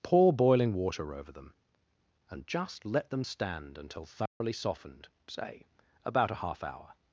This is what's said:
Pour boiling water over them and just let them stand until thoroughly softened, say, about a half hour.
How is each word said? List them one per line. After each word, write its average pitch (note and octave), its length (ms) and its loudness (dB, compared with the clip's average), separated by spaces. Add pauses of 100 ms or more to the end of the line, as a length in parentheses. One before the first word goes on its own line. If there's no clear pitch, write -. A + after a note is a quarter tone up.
Pour F3+ 300 8
boiling B2 400 6
water F2+ 400 -2
over C#2+ 180 -10
them C#2 220 -16 (760)
and C#2 180 -12
just - 380 -6
let A#2 240 0
them C3 160 -2
stand D#2 560 -6
until D2 260 -12
thoroughly A2+ 480 -6
softened, - 560 -6 (180)
say, - 380 -12 (400)
about A#2 260 2
a A2 100 -6
half E2+ 220 -6
hour. C#2 300 -10 (200)